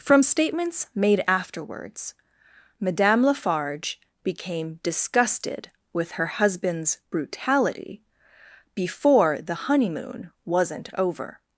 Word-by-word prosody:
From 280 0 +7
statements 325 +4 +1
made 205 -1 +3
afterwards, 185 0 -3 0.6
Madame 200 +4 +4
Lafarge 165 - 0 0.2
became 165 -3 -6
disgusted 240 +8 0 0.2
with 170 -1 -4
her 165 - -1
husband's 180 -7 0
brutality 215 - -1 0.7
before 185 - +4
the 170 - -5
honeymoon 245 - -1
wasn't 175 0 -1
over. 180 -3 -3
185 Hz, 90 wpm, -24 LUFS, 170-250 Hz, 0.7 s, From